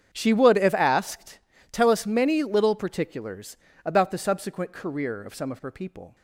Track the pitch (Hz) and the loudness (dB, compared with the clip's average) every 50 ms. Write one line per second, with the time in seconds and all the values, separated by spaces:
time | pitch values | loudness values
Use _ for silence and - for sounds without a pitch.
0 | _ _ _ - - 226 220 208 262 240 214 196 190 190 170 190 165 135 131 156 | _ _ _ -2 0 2 4 6 6 6 6 6 2 2 2 4 2 4 2 2
1 | - - - _ - - - _ _ _ _ _ _ _ - - 233 233 226 208 | 0 -4 -14 _ -18 -20 -20 _ _ _ _ _ _ _ 0 2 4 4 4 2
2 | - 208 214 233 254 285 320 311 294 208 202 208 208 220 214 208 208 180 - - | 0 -2 0 0 2 2 0 0 -2 0 0 2 2 2 0 -2 -6 -8 -4 -4
3 | 160 - - 127 110 110 95 98 104 - - _ _ _ _ _ _ 160 160 196 | -6 -6 -6 -10 -10 -10 -12 -12 -14 -18 -20 _ _ _ _ _ _ 0 2 2
4 | 185 185 190 170 - 202 190 180 - 202 - - 180 - - - - 175 139 147 | 2 2 -2 -6 -2 -2 -4 -2 -4 -10 -8 -8 -10 -10 -10 -12 -10 -8 -6 -6
5 | 143 123 113 101 101 101 - - 151 135 127 - - 135 _ - 185 185 _ - | -6 -6 -6 -8 -12 -16 -12 -10 -8 -8 -8 -10 -12 -16 _ -12 -14 -12 _ -18
6 | 87 - _ _ | -20 -20 _ _